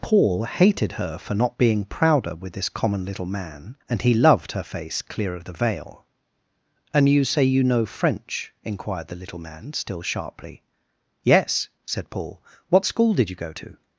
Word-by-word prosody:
Paul 110 - +3
hated 120 - +3
her 80 -3 -5
for 95 - -7
not 120 +4 0
being 110 -5 +3
prouder 150 - +2
with 90 +1 -11
this 95 - -2
common 100 -4 -2
little 95 -1 -6
man, 95 - -8
and 115 -6 -1
he 120 +2 +4
loved 115 - +5
her - - -4
face - - -5
clear 95 -4 -5
of 90 -1 -12
the 90 - -10
veil. 110 +4 -4 0.9
"And 145 -1 +6
you 140 0 +5
say 135 +2 +2
you 130 0 +4
know 120 -3 +3
French?" - - -3
inquired 100 -5 -6
the 90 - -9
little 90 -1 -11
man, 80 - -12
still 95 - -4
sharply. - - -7 0.6
"Yes," - - +4 0.2
said - - -5
Paul. - - -8 0.3
"What 190 +2 +5
school 230 +1 +3
did 120 - +2
you 90 - -8
go 85 -2 -8
to?" 80 - -13
105 Hz, 180 wpm, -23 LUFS, 90-130 Hz, 0.9 s, And